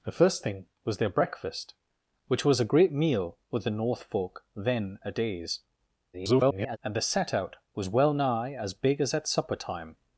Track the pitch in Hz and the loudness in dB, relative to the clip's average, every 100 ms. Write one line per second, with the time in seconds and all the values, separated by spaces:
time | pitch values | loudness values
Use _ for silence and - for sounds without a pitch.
0 | - - 180 - 113 98 - _ - 104 | -10 4 4 4 -6 -8 -14 _ -6 0
1 | 107 147 - - - - - _ _ _ | 0 2 0 -2 -8 -8 -14 _ _ _
2 | _ _ _ 127 147 123 113 147 185 143 | _ _ _ 0 2 2 4 4 4 4
3 | 165 113 87 - _ 120 113 107 117 117 | 2 2 -2 -8 _ -2 -2 0 -2 -2
4 | - 104 92 - _ - 104 123 98 98 | -4 -4 -4 -10 _ -4 -2 -2 -4 -8
5 | 104 107 113 90 82 - _ _ _ _ | -6 -2 -2 -4 -8 -10 _ _ _ _
6 | _ 90 98 127 131 95 113 113 - 107 | _ -8 2 4 4 2 -6 -4 -4 -2
7 | - 117 - 107 92 - _ - 95 117 | 0 0 0 -2 -2 -10 _ -6 0 4
8 | 147 143 139 113 123 135 104 - 135 143 | 4 2 0 0 -4 -6 -8 0 0 2
9 | 135 156 - - - 101 - 90 80 80 | 0 -2 -2 -4 -2 -6 -4 -8 -8 -16
10 | _ | _